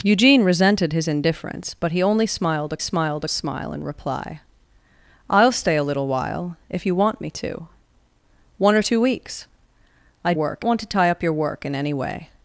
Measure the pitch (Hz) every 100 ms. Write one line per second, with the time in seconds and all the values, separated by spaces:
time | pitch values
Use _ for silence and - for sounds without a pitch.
0 | 196 202 254 277 190 175 190 202 170 160
1 | 160 147 160 165 - - - - 170 175
2 | 185 220 220 - 175 156 151 156 - 175
3 | 156 147 156 - 151 139 - 139 147 -
4 | - 131 - 156 _ _ _ _ _ _
5 | _ _ - 196 240 240 190 156 143 139
6 | 135 131 - - 175 170 _ 175 190 180
7 | 208 - - - - - 165 _ _ _
8 | _ _ _ _ _ _ 196 214 208 233
9 | 247 240 - - - _ _ _ _ _
10 | _ _ 170 160 151 - 233 233 208 202
11 | 175 175 170 156 151 - 147 139 147 143
12 | - - 165 _